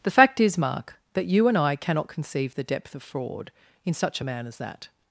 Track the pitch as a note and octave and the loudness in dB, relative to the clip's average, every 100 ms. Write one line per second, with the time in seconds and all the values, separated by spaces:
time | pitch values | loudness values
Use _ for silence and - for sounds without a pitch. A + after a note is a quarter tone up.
0 | G3+ - C4+ - A3 F3 C3+ C3+ - - | 4 6 6 6 2 2 -2 -4 -10 -20
1 | _ F#3 F3+ F#3+ A#3 G#3 D3 C#3+ - D#3 | _ -6 0 2 4 4 2 0 -2 -2
2 | - - D3 C#3+ C3+ - C3 C3+ - C#3 | -4 -10 -6 -4 -4 -6 -6 -6 -6 -18
3 | - C3+ B2 G2+ - _ _ _ - D#3+ | -10 -10 -8 -10 -14 _ _ _ -6 -2
4 | F3+ - C3+ B2 A#2 - A2+ - - _ | -4 -4 -6 -6 -10 -10 -12 -12 -20 _
5 | _ | _